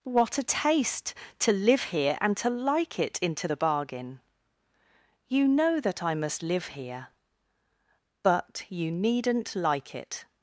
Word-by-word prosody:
What 245 -1 +2
a 280 - 0
taste, 295 0 +1 0.3
to 225 - +5
live 225 +6 +4
here 145 -3 0
and 210 0 +2
to 240 - +1
like 280 +7 -1
it - - -1
into 175 -1 -2
the 150 -4 -1
bargain!" 135 -4 -2 1.1
"You 275 +1 +3
know 315 +3 +3
that 190 -6 -2
I 165 -2 0
must 150 -1 -3
live 175 +1 -2
here." 125 -2 -11 1.1
"But 180 -2 +1
you 170 -3 -4
needn't 235 +6 0
like 150 -7 -1
it." - - -9
190 Hz, 145 wpm, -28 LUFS, 155-245 Hz, 1.1 s, to